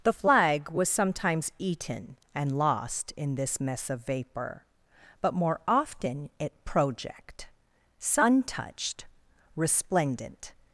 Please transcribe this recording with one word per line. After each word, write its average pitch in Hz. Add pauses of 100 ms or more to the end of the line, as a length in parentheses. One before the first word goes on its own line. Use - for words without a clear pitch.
The 226
flag 180
was 175
sometimes 185
eaten 160 (160)
and 143
lost 123
in 143
this 131
mess 131
of 123
vapor, 127 (560)
but 185
more 170
often 147 (100)
it - (120)
project, - (500)
sun 247
touched, - (480)
resplendent. 156 (200)